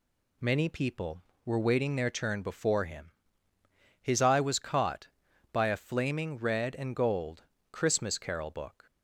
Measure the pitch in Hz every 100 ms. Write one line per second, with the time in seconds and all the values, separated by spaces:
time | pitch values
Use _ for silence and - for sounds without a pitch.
0 | _ _ _ _ 120 135 165 - 131 -
1 | 87 82 _ _ - 117 113 127 139 139
2 | 123 - 117 104 95 - 113 104 87 78
3 | 80 _ _ _ _ _ _ _ _ _
4 | - 123 127 139 139 131 - 147 101 -
5 | - _ _ _ _ 117 110 101 - 123
6 | 131 151 160 135 117 110 120 131 131 123
7 | 120 98 78 82 _ _ _ - 160 -
8 | 107 - - 82 78 76 69 _ - _